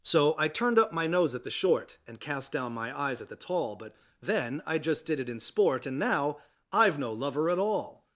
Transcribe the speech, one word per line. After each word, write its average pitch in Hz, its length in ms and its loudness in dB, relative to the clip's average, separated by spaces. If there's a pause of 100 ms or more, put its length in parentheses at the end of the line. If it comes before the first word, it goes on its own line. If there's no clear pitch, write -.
So 156 340 4
I 156 100 2
turned 226 320 2
up 220 120 2
my 160 160 -2
nose 165 280 2
at 123 80 -8
the - 60 -8
short, 151 580 0
And 117 120 -14
cast 143 320 -4
down 127 220 -2
my 117 240 -6
eyes 139 240 -2
at 101 80 -12
the 104 60 -12
tall; 139 400 -4
But 110 200 -14 (260)
then 147 440 -2
I 156 120 -2
just 156 280 0
did 156 140 0
it 123 100 -4
in 117 100 -6
sport 143 460 2
And 131 140 -4
now 156 380 0 (340)
I've 208 260 4
no 127 140 -2
lover 139 380 -2
at 175 100 0
all! 196 560 -2